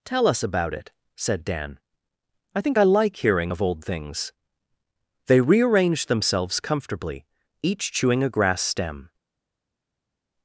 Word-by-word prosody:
'Tell 255 -2 +1
us 115 - +1
about - - -2
it,' - - -11 0.2
said 80 - -3
Dan. 75 -8 -7 0.7
'I 195 - -1
think 245 +2 0
I 210 - +7
like 200 +1 +4
hearing 85 -1 +1
of 90 +2 -5
Old 90 -5 -2
Things.' 75 -6 -6 0.9
They 130 0 +7
rearranged 185 - +4
themselves 100 -5 0
comfortably, 140 - -6 0.4
each 195 +7 -2
chewing 125 0 +2
a 135 - 0
grass 100 -4 +1
stem. 80 -8 -3
120 Hz, 130 wpm, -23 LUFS, -, 0.9 s, I